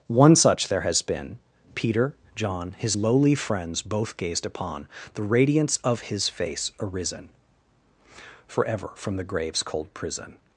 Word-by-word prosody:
One 140 +7 +9
such - - +6
there - - 0
has - - +2
been: - - -6 0.4
Peter, 120 +5 0 0.2
John, 95 -4 -5
His 110 -3 0
lowly 130 +8 +4
friends, 90 -11 -3
both 110 +1 -4
gazed 85 0 -3
upon 75 -6 -8 0.3
The 105 - -5
radiance 140 +8 +3
of 120 -3 0
His 100 -1 -1
face, 95 - -4
arisen 95 -5 -6 1.2
Forever - - -3
from 105 -3 -6
the 95 - -5
grave's 80 -4 -2
cold 75 - -7
prison. - - -8
105 Hz, 140 wpm, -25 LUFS, 90-120 Hz, 1.2 s, One